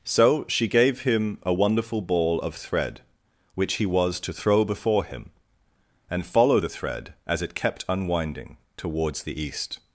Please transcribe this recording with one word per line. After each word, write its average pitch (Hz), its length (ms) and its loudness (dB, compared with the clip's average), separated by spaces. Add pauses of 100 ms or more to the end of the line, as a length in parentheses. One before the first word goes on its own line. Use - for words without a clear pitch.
So 131 440 4
she - 200 0
gave 123 340 4
him 107 420 0
a 92 100 2
wonderful 107 500 2
ball 85 400 2
of 82 120 -6
thread, 67 480 -4 (540)
which 95 200 -2
he 107 100 0
was 90 360 0
to 87 120 -8
throw 107 300 2
before 101 400 0
him, - 260 -12 (800)
and 87 160 -4
follow 120 340 4
the 87 120 0
thread 58 440 -8 (120)
as 85 160 0
it 85 120 -6
kept - 340 -4
unwinding 85 720 -2 (180)
towards 78 480 -4
the 78 160 -6
East. - 400 -8 (160)